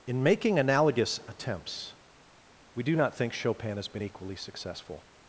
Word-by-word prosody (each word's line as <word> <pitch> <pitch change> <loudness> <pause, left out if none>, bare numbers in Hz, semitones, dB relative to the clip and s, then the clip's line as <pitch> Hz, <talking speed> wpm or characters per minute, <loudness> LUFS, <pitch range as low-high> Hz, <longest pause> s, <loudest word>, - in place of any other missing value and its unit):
In 125 +1 -1
making 205 - +5
analogous 135 -3 +4
attempts, - - -7 0.8
we 120 - -4
do 160 +4 +2
not 150 - +3
think 120 -2 -2
Chopin 110 -2 -2
has 100 -1 -5
been 105 0 -8
equally 95 -2 -9
successful. - - -10
120 Hz, 150 wpm, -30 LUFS, 105-150 Hz, 0.8 s, making